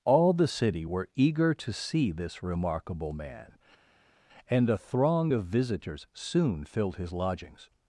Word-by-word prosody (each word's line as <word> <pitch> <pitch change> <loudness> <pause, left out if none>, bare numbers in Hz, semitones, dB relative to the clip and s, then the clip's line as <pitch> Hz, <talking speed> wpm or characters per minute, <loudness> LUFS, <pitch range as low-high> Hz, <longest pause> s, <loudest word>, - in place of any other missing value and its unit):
All 175 +3 +7
the 170 -2 +4
city 105 -11 -1
were 90 +3 -4
eager 160 +4 +4
to 120 -5 -7
see 145 - 0
this 85 +2 -8
remarkable 85 -2 -4
man, 75 -3 -12 0.9
and 125 -1 +4
a 115 - +3
throng 155 - +2
of 110 -7 +1
visitors 115 0 -2
soon 130 - 0
filled 95 +4 -3
his 90 -1 -8
lodgings. 90 -1 -5
100 Hz, 145 wpm, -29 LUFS, 85-140 Hz, 0.9 s, All